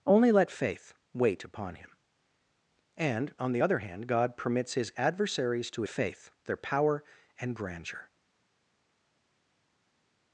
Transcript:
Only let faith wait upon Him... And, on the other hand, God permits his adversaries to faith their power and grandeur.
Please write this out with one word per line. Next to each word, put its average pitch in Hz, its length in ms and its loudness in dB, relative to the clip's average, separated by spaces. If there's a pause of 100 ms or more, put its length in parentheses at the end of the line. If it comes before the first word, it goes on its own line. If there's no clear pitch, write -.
Only 226 260 8
let 196 200 6
faith - 420 -4 (200)
wait 120 300 2
upon 90 320 -8
Him... - 140 -20 (1080)
And, 139 420 -2
on 127 120 -2
the 123 120 2
other 180 160 2
hand, 104 300 -8
God 123 280 0
permits 123 380 -2
his 117 240 -2
adversaries 135 720 -2
to 113 180 -6
faith - 420 -6 (140)
their 98 140 -6
power 147 460 -2 (360)
and 123 160 -6
grandeur. 90 540 -10 (2250)